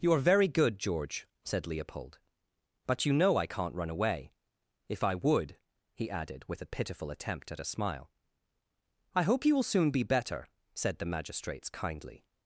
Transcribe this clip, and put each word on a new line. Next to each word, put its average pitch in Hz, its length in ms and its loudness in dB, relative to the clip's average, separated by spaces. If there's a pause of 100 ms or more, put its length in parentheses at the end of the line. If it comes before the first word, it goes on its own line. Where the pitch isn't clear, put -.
"You 170 120 4
are 156 60 4
very 190 280 6
good, 135 320 2
George," 80 480 -2 (160)
said 87 240 -2
Leopold. 76 500 -8 (720)
"But - 180 0
you 147 80 4
know 160 240 4
I 85 80 2
can't 87 300 -4
run 85 160 -2
away 82 420 -2 (560)
if - 140 -2
I 98 100 2
would," 92 440 0 (360)
he - 160 -4
added 78 380 -6
with 87 120 -4
a 80 60 -8
pitiful 87 460 -6
attempt 85 400 -8
at 87 80 -8
a 76 40 -10
smile. 82 460 -4 (1040)
"I 185 80 2
hope 208 240 2
you 302 80 6
will 277 80 4
soon 170 300 2
be 131 100 0
better," 107 460 0 (260)
said 90 240 -2
the - 80 -6
magistrates 80 640 -6
kindly. 73 560 -8 (200)